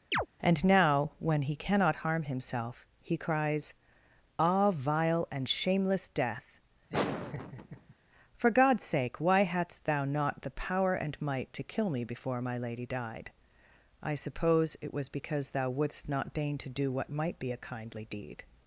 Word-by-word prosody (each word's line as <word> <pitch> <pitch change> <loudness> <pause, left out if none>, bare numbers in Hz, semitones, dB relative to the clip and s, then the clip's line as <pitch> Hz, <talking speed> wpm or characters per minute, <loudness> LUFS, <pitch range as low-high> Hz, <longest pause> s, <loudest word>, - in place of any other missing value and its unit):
And 170 -4 +4
now 155 -7 +6
when 155 -3 +1
he 150 +3 -2
cannot 185 0 +2
harm 160 0 -1
himself, 130 -3 -3 0.2
he 165 -2 -2
cries: 150 -2 -1 0.6
"Ah, 190 +5 +5
vile 165 +2 +1
and 135 -2 -4
shameless 190 +6 +2
death! - - -4 1.8
For 240 -1 +4
God's 260 -1 +6
sake, 130 -4 +1
why 190 +4 +6
hadst 175 -2 -2
thou 150 -2 +1
not 145 +1 -1
the 140 - -8
power 185 +5 0
and 150 -6 -4
might 135 -4 -4
to 140 - 0
kill 215 - -2
me 125 -7 -3
before 120 +2 -6
my 125 0 -4
lady 120 0 -6
died? 125 -3 -7 0.7
I 150 - -2
suppose 160 +3 +3
it 150 - -8
was 140 -2 -3
because 140 0 -3
thou 130 -1 -1
wouldst 145 +3 -1
not 135 -2 -3
deign 145 -2 -2
to 135 - -8
do 135 +1 -1
what 135 +1 -4
might 155 +4 -3
be 125 -1 -4
a - - -8
kindly 115 -3 -10
deed. 105 - -10
150 Hz, 160 wpm, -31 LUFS, 130-170 Hz, 1.8 s, now